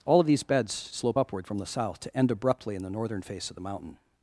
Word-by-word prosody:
All 160 +5 +9
of 175 - +5
these 145 -2 +5
beds 125 -8 +2
slope 120 +2 -1
upward 100 -9 0
from 105 +2 -5
the 100 - -5
south - - -3
to - - -11
end 130 -1 +5
abruptly 120 -1 0
in 95 - -7
the 95 - -7
northern 110 -1 -4
face - - -7
of - - -16
the 90 - -13
mountain. 100 +1 -9
110 Hz, 270 wpm, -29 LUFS, 100-130 Hz, -, All